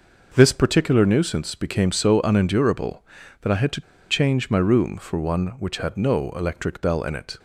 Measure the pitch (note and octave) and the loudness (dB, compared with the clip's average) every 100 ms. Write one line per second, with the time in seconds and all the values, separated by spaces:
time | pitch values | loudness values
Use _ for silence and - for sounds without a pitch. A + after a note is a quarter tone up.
0 | _ _ _ - C3+ - B2+ E3 D#3 B2 | _ _ _ 6 6 6 2 2 2 2
1 | G2 A#2+ E3+ E2 D2 - F#2 - F#2+ - | 4 2 0 -4 -6 -10 -6 0 0 0
2 | G#2 G#2+ - G#2 F2+ G2 C3+ - A#1+ G1+ | 2 2 4 2 2 2 0 -2 -6 -10
3 | _ - - - - G2 C#3+ - _ _ | _ -20 -20 -10 -4 0 -2 -4 _ _
4 | _ - C#3 C3 - G2 F#2 A#2+ C2 G1+ | _ -2 0 0 0 0 2 2 0 -6
5 | - F2 D#2 E2+ F2+ A#2 F#2+ - - G2 | -8 -6 -2 -2 -4 -6 -10 -6 -6 -4
6 | B2+ F#2+ C2+ E2+ F2 - - - F2 E2 | -2 -2 -4 -6 -6 -4 -8 -4 -2 -2
7 | C#2 C#2+ - - | -4 -8 -12 -18